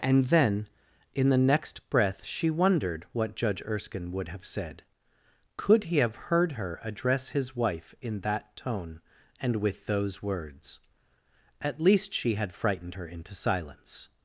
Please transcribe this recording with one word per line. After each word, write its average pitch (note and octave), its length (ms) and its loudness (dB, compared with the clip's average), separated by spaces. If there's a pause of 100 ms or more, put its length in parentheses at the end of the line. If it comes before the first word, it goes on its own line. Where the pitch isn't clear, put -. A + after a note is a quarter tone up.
And C3+ 240 4
then, B2 400 4 (480)
in C3+ 160 2
the C3 80 6
next C3 540 2
breath, G#2 340 2
she - 240 -2
wondered D#3 640 0
what A2 220 -2
Judge G#2 260 -2
Erskine G2+ 500 -6
would F#2 180 -4
have F2+ 160 -10
said, E2 380 -8 (760)
could - 280 4
he E3 120 -2
have A#2+ 180 2
heard E3+ 380 0
her G2 340 -6
address B2+ 460 -2
his C3 260 -2
wife G2 440 -2
in G#2+ 200 -4
that G#2 340 -2
tone, F2 460 -6 (400)
and A#2+ 160 0
with G2+ 300 -2
those G2+ 360 0
words. E2 560 -6 (840)
At D3 200 -4
least F#3 320 4
she A2+ 220 0
had G2+ 180 -4
frightened F2 420 -2
her F2+ 160 -8
into E2+ 260 -10
silence. - 760 -6 (140)